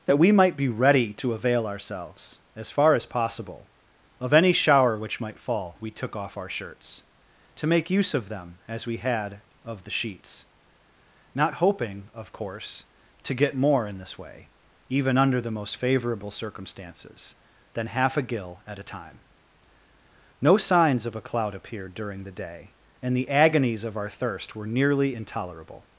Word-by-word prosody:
That 140 - +5
we 170 +7 +8
might 185 -5 +6
be 140 -1 0
ready 125 -1 +4
to 120 +2 -2
avail 120 0 0
ourselves, 100 0 -9 0.2
as 110 0 -8
far 150 +2 +6
as 115 - -2
possible, 115 -2 -5 0.5
of 125 +3 -3
any 175 +4 +9
shower 135 -9 +5
which 110 +3 -6
might 110 -2 -8
fall 100 -8 -5
we 110 0 -8
took 110 - -8
off 100 -2 -8
our - - -8
shirts, - - -8 0.5
to 150 - -3
make 170 +1 +2
use 200 -1 +2
of 120 -9 -2
them 90 -5 -11
as 115 +1 -6
we 115 -1 -3
had 105 -5 -3 0.2
of 115 -5 -11
the - - -14
sheets, 105 -6 -5 0.9
not 150 +3 +2
hoping, 120 - 0
of 110 -1 -13
course, - - -9 0.4
to 135 - -2
get 140 +1 +1
more 135 -4 +3
in 100 -2 -10
this 95 0 -10
way, - - -17 0.4
even 130 -1 +2
under 135 -2 +4
the 115 -1 -6
most 105 -2 -4
favorable 120 -5 -1
circumstances, 100 -3 -9 0.4
than 115 -1 -4
half 130 +4 0
a - - +4
gill 100 -8 -8
at 105 -1 -12
a - - -12
time. 80 -10 -13 1.2
No 185 +9 +7
signs 160 - +4
of 115 - -7
a 110 - -7
cloud 110 -4 -3
appeared 95 -2 -12
during 100 -2 -8
the 100 - -12
day, 90 - -12 0.3
and 125 0 -1
the 130 - -2
agonies 140 -6 +4
of 110 -2 -7
our 105 0 -5
thirst - - -5
were 105 -1 -9
nearly 140 +2 +2
intolerable. 90 -7 -10
115 Hz, 175 wpm, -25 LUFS, 105-140 Hz, 1.2 s, any